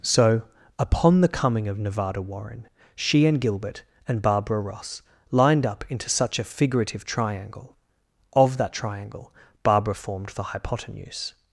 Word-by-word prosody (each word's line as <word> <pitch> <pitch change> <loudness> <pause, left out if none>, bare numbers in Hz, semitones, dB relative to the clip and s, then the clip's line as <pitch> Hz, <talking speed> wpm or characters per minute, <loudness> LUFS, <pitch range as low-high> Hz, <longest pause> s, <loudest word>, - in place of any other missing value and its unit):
So, 115 +3 +4 0.4
upon 175 +2 +5
the 175 - +7
coming 115 -9 -1
of 100 0 -5
Nevada 100 -2 -4
Warren, 105 +5 -12 0.3
she 150 0 +4
and 155 -2 +4
Gilbert 105 -4 -4 0.2
and 120 -4 -2
Barbara 105 +1 +1
Ross 100 -2 -9 0.3
lined 135 +3 +5
up 105 -6 -5
into - - -7
such - - +1
a - - -2
figurative 115 -7 -1
triangle; 105 -2 -5 0.6
of 135 -1 +5
that 130 - -2
triangle 105 -2 -9 0.3
Barbara 105 -1 +3
formed 100 -1 -9
the - - -8
hypotenuse. - - -8
110 Hz, 140 wpm, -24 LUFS, 100-130 Hz, 0.6 s, the